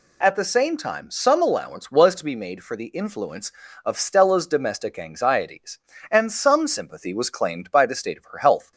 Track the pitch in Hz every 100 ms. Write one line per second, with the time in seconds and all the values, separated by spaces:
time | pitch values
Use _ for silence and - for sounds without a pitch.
0 | _ _ 190 196 - 240 302 330 127 73
1 | - - 247 320 320 123 - - - 135
2 | 180 180 151 120 92 95 - 107 117 170
3 | 208 156 90 87 - _ - - - 107
4 | - 196 190 185 160 147 123 101 107 -
5 | 82 80 123 123 87 - - - _ -
6 | - 220 226 214 277 302 311 - 85 -
7 | 90 98 123 - 95 85 87 143 123 127
8 | 98 76 _ - 139 - -